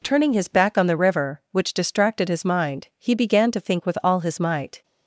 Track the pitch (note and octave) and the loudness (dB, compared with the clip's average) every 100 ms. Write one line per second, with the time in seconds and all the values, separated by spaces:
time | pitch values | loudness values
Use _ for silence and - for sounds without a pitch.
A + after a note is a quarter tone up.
0 | - C#4+ D4+ A3 F3+ F#3+ G3 G#3 F3+ E3 | 0 2 2 0 2 2 2 2 2 2
1 | F#3 E3+ C#3 C3+ _ F#3 F3+ - F3 - | 2 2 -4 -8 _ -4 -2 -4 -2 0
2 | G3+ - F#3 E3+ F#3 F3+ D3+ C#3 - _ | 0 0 -4 -2 -2 -2 -2 -6 -14 _
3 | - A#3 A#3 G#3 A#3 A3 - F3 - E3+ | -2 0 2 2 2 -2 -4 -2 -2 -2
4 | F3+ F#3 E3 D#3+ E3+ D#3 - - _ _ | 0 0 -2 -4 -4 -4 -8 -16 _ _